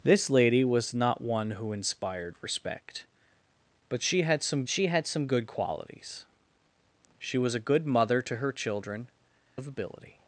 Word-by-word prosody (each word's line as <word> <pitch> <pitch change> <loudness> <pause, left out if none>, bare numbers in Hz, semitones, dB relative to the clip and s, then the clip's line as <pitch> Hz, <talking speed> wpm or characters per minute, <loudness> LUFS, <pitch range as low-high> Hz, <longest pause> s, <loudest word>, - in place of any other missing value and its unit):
This 200 -3 +6
lady 125 -1 +7
was 120 -2 +1
not 120 0 +1
one 110 -2 -2
who 110 0 -6
inspired 90 -3 -4
respect, - - -6 0.8
but 125 - -4
she 180 -1 +3
had 160 -2 +2
some 145 -3 0
she 190 +7 +2
had 165 -2 +1
some 150 -3 -2
good 125 -4 +1
qualities. - - -7 0.9
She 130 - -3
was 125 -1 +1
a - - 0
good 145 +7 +1
mother 125 -1 +4
to 120 -1 -5
her 135 +2 -2
children, 105 -1 -5 0.5
of 130 +2 -11
ability. 135 - -11
125 Hz, 160 wpm, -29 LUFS, 115-140 Hz, 0.9 s, lady